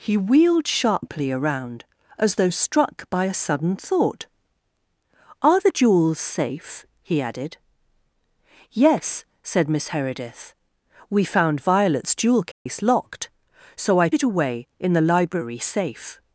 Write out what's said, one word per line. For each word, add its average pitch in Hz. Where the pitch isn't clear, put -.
He 214
wheeled 302
sharply 156
around, 131
as 214
though 185
struck -
by 185
a -
sudden 160
thought. 285
"Are 330
the 392
jewels 175
safe?" -
he 151
added. 127
"Yes," 262
said 160
Miss 151
Heredith. 131
"We 202
found 165
Violet's 180
jewel 233
case -
locked, -
so 185
I 170
it 285
away 143
in 180
the 160
library 170
safe." -